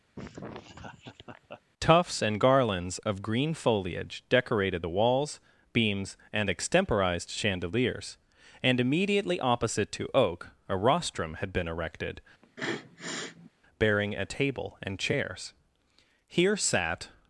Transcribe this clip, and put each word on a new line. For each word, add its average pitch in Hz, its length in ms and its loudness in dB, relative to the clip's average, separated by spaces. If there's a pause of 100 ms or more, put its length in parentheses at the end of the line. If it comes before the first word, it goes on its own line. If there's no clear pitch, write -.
(1800)
Tufts 170 420 4
and 107 180 0
garlands 107 600 4
of 101 220 -2
green 127 320 0
foliage 95 760 -2
decorated 98 520 2
the 85 100 -4
walls, 123 500 2 (340)
beams, 101 420 0 (160)
and 107 160 0
extemporized 95 800 0
chandeliers, 98 880 -2 (440)
and 127 180 4
immediately 190 600 0
opposite 117 520 0
to - 220 -6
Oak 98 360 2 (200)
a 98 80 0
rostrum 98 580 0
had 95 160 -8
been 87 160 -2
erected, 82 540 -6 (1600)
bearing 104 360 2
a 98 100 -4
table 127 580 -4
and 98 160 -6
chairs. - 540 -4 (760)
Here 190 300 2
sat 90 540 -2 (180)